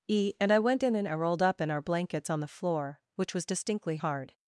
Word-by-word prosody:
E. 205 -1 +2
and 200 0 +4
I 215 - +8
went 255 +4 +3
in 250 -4 +4
and 205 -1 0
I - - -3
rolled 170 +3 0
up 185 -1 +4
in 155 -1 0
our 150 -1 -1
blankets 170 -1 -2
on 160 -2 0
the 150 - -4
floor, 145 -4 -3
which 190 -1 -2
was 180 -3 -2
distinctly 190 -3 -2
hard. 145 -4 -4
175 Hz, 250 wpm, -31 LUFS, 155-200 Hz, -, I